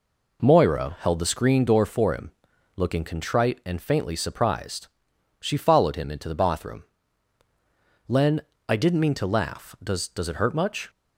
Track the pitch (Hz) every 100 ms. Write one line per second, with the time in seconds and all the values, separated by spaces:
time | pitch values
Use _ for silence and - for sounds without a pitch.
0 | _ _ _ _ 120 170 117 67 65 82
1 | 90 82 85 - 123 135 120 110 101 -
2 | 101 64 - _ _ _ _ - 90 87
3 | 78 82 - 120 120 - 90 90 - 147
4 | - 82 - - 117 69 - - - _
5 | _ _ _ _ - 147 - 156 85 85
6 | 71 73 80 80 92 78 65 57 - _
7 | _ _ _ _ _ _ _ _ _ _
8 | - 127 147 151 _ _ - 113 165 170
9 | 156 139 95 110 90 - - - 98 92
10 | - - 85 82 113 151 196 - - _
11 | _